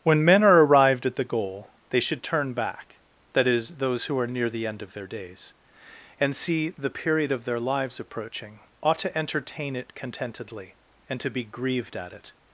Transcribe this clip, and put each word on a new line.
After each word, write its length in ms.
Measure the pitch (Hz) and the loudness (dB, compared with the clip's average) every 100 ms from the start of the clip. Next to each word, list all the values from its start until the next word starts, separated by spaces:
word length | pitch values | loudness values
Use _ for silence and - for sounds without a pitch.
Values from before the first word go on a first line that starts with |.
When 220 | 165 151 | 4 4
men 180 | 156 196 | 6 8
are 220 | 214 175 | 8 8
arrived 400 | 147 143 135 127 | 10 8 8 4
at 100 | 131 | -2
the 80 | - | -4
goal, 460 | 123 117 98 95 104 _ _ | -2 -2 -2 -8 -16 _ _
they 80 | 127 | -2
should 240 | - 147 | 0 -6
turn 300 | - 160 139 | -4 -4 -2
back; 460 | 120 107 - - - _ _ _ | -4 -6 -8 -20 -20 _ _ _
that 140 | 135 123 | 2 4
is, 300 | 120 113 160 | 2 -2 -4
those 280 | 135 123 | -4 -2
who 120 | - 135 | -2 -2
are 100 | 120 | -2
near 220 | 123 120 | -2 -4
the 160 | 113 | -2
end 160 | 110 107 | -6 -8
of 120 | 101 | -12
their 120 | 104 | -12
days, 480 | 98 110 90 92 - _ _ _ - - - _ | -12 -12 -12 -14 -16 _ _ _ -20 -20 -20 _
and 160 | 143 | 0
see 340 | 139 - 160 156 | 0 0 0 -2
the 200 | - 135 | -4 -8
period 420 | - 165 156 147 | -4 -2 0 0
of 140 | 131 | -2
their 140 | 117 120 | -2 -4
lives 400 | 120 139 131 - | -2 -2 -4 -8
approaching, 600 | 113 - 110 - 104 107 _ _ | -10 -10 -10 -12 -14 -18 _ _
ought 160 | - 208 | -2 0
to 160 | 180 | -4
entertain 600 | 160 151 151 127 - 143 | -4 -4 -6 -6 -10 -8
it 180 | 131 - | -8 -10
contentedly, 840 | - 127 - 123 - 104 107 92 _ _ _ _ | -12 -12 -8 -8 -8 -12 -12 -16 _ _ _ _
and 100 | 131 | -6
to 100 | 143 | -4
be 140 | 120 | -6
grieved 520 | 113 120 131 127 113 104 | -8 -6 -2 -2 -4 -10
at 160 | 90 | -12
it. 180 | 95 - _ _ | -14 -20 _ _